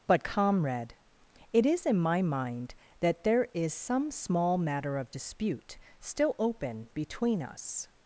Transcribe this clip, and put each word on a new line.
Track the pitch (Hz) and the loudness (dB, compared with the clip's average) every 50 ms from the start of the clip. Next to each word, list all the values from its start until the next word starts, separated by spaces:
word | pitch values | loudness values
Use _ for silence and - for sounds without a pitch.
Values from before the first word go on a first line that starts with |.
| _ | _
But, | - 185 160 | 4 4 4
comrade, | - - - 208 202 202 202 190 156 135 127 120 120 117 - _ _ _ _ _ - _ _ - - - | 4 -2 0 2 2 4 4 2 2 0 -2 -4 -6 -8 -14 _ _ _ _ _ -20 _ _ -20 -14 2
it | - 226 226 | 4 4 6
is | 277 330 349 - | 6 2 2 2
in | 330 226 180 | 2 2 4
my | 165 165 170 180 | 4 2 2 2
mind | 190 170 139 135 127 123 120 120 123 - - - - - - - | 2 0 0 0 -2 -4 -4 -6 -8 -10 -12 -20 -20 -20 -6 0
that | - 170 165 - | 0 0 0 2
there | - 214 226 247 240 - | 0 2 2 2 2 0
is | - 175 165 160 | -2 -2 -2 -2
some | - - - - 247 262 285 302 | -4 -6 -4 -2 -2 0 0 -2
small | - - - - 180 175 170 175 180 | -6 -8 -4 0 0 2 2 2 2
matter | 185 170 151 143 143 139 143 139 | 2 0 0 -2 -2 -2 -2 -4
of | 139 131 - | -4 -4 -6
dispute | - 139 - - - - 214 214 143 113 _ - - - - - - _ | -10 -12 -12 -12 -8 -4 -4 -4 -4 -4 _ -18 -20 -20 -20 -20 -20 _
still | - - - - 294 311 - - | -14 -10 0 0 0 0 2 0
open | 226 233 226 - - 127 113 110 113 - _ | -2 -2 -2 -4 -6 -6 -6 -8 -12 -8 _
between | 151 156 _ - - 233 240 226 175 | -6 -6 _ -4 -2 0 0 0 0
us." | 135 - - - - - - - - - _ _ _ | -2 -6 -10 -14 -12 -10 -10 -10 -10 -12 _ _ _